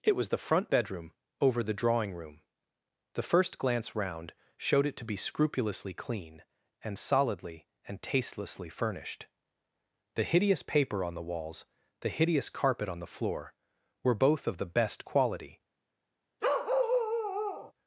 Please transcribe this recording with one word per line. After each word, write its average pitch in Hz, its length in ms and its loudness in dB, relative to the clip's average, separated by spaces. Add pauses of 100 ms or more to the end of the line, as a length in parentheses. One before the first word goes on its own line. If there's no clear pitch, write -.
It 208 120 4
was 120 140 0
the 113 80 2
front - 340 0
bedroom, 95 400 0 (300)
over 120 200 4
the 107 140 0
drawing 113 380 2
room. 80 260 -10 (720)
The - 80 -2
first - 380 2
glance 120 360 0
round 90 380 -4 (240)
showed 143 300 2
it - 100 -4
to - 80 -8
be 107 100 -2
scrupulously 110 760 0
clean, 82 480 -8 (420)
and 101 140 -4
solidly 98 720 0 (200)
and 98 160 -8
tastelessly 101 680 -2
furnished. 95 560 -6 (880)
The 110 100 2
hideous 185 380 4
paper 117 420 0
on 87 120 -4
the 82 60 -6
walls, 82 440 -6 (340)
the - 80 -4
hideous 160 400 2
carpet 123 400 0
on 87 120 -6
the 85 60 -8
floor, 87 460 -4 (500)
were 123 120 4
both 139 340 2
of 98 80 -2
the 90 160 -4
best - 320 0
quality. 92 560 0 (2250)